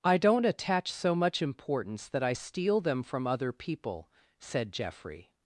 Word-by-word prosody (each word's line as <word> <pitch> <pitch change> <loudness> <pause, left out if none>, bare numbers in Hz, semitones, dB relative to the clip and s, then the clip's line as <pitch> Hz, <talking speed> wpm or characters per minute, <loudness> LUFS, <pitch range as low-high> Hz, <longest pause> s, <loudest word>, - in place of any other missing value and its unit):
"I 180 +1 +7
don't 220 +6 +6
attach 185 -3 +1
so 180 -2 +1
much 175 +1 +2
importance 130 - -3
that 140 -2 -2
I 125 -1 +3
steal 200 - 0
them 130 -8 0
from 130 +1 -4
other 130 0 0
people," 120 - -7 0.3
said 110 -4 -3
Geoffrey. - - -8
150 Hz, 165 wpm, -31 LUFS, 125-180 Hz, 0.3 s, I